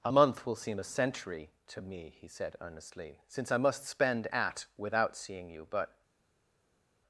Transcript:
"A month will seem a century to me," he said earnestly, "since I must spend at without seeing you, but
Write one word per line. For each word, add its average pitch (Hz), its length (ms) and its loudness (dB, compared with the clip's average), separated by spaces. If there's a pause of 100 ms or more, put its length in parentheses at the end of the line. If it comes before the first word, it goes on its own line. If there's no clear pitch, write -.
"A 120 80 2
month 135 380 6
will 117 80 -2
seem 104 240 -4
a - 60 -4
century 95 640 -2 (160)
to - 140 -12
me," 90 300 -10
he - 180 -20
said 82 320 -6
earnestly, 80 680 -12
"since 131 240 -6
I 123 60 6
must 131 280 4
spend 120 440 0
at 107 400 -2 (100)
without 104 400 2
seeing 90 320 -10
you, 80 220 -12
but 98 260 -2 (1120)